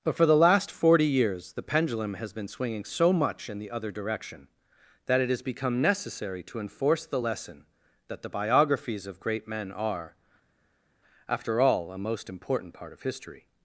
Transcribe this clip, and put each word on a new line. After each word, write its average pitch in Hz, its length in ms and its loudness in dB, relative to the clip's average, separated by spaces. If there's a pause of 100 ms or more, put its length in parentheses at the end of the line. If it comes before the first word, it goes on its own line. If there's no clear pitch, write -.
But 151 120 0
for 170 120 4
the 151 100 8
last 175 360 6
forty 160 340 6
years 113 460 2
the - 100 -8
pendulum 117 520 0
has 101 180 -8
been 104 160 -8
swinging 113 380 -6
so 170 260 2
much 156 380 0
in 101 80 -8
the 104 120 -8
other 110 220 -6
direction, 98 560 -6 (580)
that 127 140 2
it 127 80 0
has 123 140 0
become 123 400 -2
necessary 104 600 -2
to - 160 -8
enforce 139 460 -2
the 131 140 -2
lesson 101 460 -6 (420)
that - 160 -8
the - 60 -10
biographies 110 800 2
of 92 100 -12
great 110 300 -4
men 107 240 -6
are, 92 420 -4 (1160)
after 120 340 0
all, 92 300 2
a 95 60 -10
most 107 300 -4
important 95 460 -6
part 80 180 -12
of - 100 -20
history. 80 440 -8 (180)